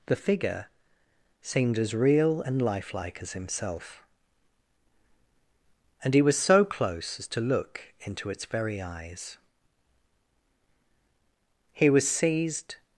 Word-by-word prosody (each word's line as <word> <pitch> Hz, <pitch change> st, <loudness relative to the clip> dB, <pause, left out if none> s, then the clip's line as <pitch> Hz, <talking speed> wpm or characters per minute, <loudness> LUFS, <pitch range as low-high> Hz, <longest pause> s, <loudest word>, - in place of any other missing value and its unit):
The -, -, +2 dB
figure 200 Hz, -2 st, -2 dB, 0.7 s
seemed 120 Hz, -3 st, 0 dB
as 110 Hz, 0 st, -1 dB
real 150 Hz, +7 st, +3 dB
and 130 Hz, -4 st, -3 dB
lifelike 100 Hz, -5 st, -4 dB
as 90 Hz, -, -9 dB
himself; 95 Hz, -1 st, -8 dB, 2.0 s
and 130 Hz, +1 st, 0 dB
he 140 Hz, -, +9 dB
was 145 Hz, 0 st, +4 dB
so 190 Hz, +7 st, +7 dB
close 85 Hz, -, -5 dB
as -, -, -9 dB
to -, -, -4 dB
look -, -, -4 dB
into 100 Hz, 0 st, -9 dB
its 95 Hz, -, -7 dB
very 110 Hz, -3 st, -5 dB
eyes. 85 Hz, -1 st, -12 dB, 2.4 s
He 150 Hz, -, +5 dB
was 140 Hz, -1 st, +5 dB
seized 160 Hz, -, -1 dB
125 Hz, 110 wpm, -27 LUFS, 100-155 Hz, 2.4 s, he